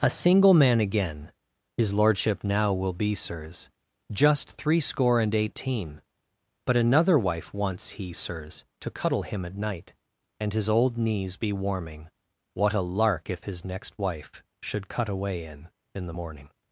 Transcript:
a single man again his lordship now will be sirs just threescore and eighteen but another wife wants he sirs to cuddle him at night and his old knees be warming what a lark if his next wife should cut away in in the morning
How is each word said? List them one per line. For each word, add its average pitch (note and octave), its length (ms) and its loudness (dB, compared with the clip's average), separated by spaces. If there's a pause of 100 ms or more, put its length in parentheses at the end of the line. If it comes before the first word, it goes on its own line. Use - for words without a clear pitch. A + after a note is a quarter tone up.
a C3+ 60 4
single F#3+ 460 6
man B2+ 240 6
again F#2+ 520 -2 (460)
his G#2 160 0
lordship G#2+ 500 2
now G2+ 300 0
will F#2 200 -2
be G#2 200 -2
sirs - 560 -8 (420)
just D3 420 2
threescore C3 680 0
and G#2+ 160 0
eighteen G#2+ 680 -4 (640)
but B2 100 2
another C#3 440 4
wife E2+ 340 -2
wants G2 380 -2
he F#2 200 -6
sirs E2 540 -6 (140)
to - 100 -6
cuddle C#3+ 320 -2
him F#2 240 -4
at F2+ 100 -8
night G2+ 380 -6 (460)
and G#2 140 -2
his G#2 140 0
old A#2 300 2
knees G#2 400 -2
be G#2 160 -2
warming F2+ 560 -4 (460)
what G#2 180 2
a G#2 80 2
lark F#2 480 0
if F#2 140 -6
his F2+ 200 -6
next F#2 360 -8
wife F2 420 -6 (180)
should - 280 -6
cut A#2 200 -2
away F#2+ 380 -4
in D#2 220 -14 (260)
in F#2 140 -4
the E2+ 100 -6
morning D#2 360 -10 (220)